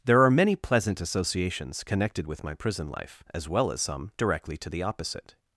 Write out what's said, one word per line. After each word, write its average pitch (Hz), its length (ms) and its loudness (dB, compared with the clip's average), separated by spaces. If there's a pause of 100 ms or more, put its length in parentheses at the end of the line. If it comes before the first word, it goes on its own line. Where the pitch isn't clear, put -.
There 120 200 8
are 131 80 8
many 190 240 6
pleasant 107 440 0
associations 90 840 -2
connected 101 420 0
with 76 180 -6
my 76 120 -6
prison 85 340 -4
life, - 340 -12 (120)
as 80 160 -6
well 104 200 2
as - 120 -4
some 73 360 -6
directly 85 420 -2
to - 120 -12
the 85 140 -4
opposite. - 500 -8 (220)